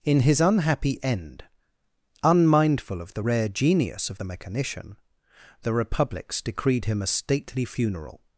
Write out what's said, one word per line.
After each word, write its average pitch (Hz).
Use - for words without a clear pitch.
In 147
his 147
unhappy 160
end, 87
unmindful 156
of 85
the 110
rare 113
genius 131
of 95
the -
mechanician, 95
the 117
republics 113
decreed 123
him 110
a 95
stately 135
funeral. 92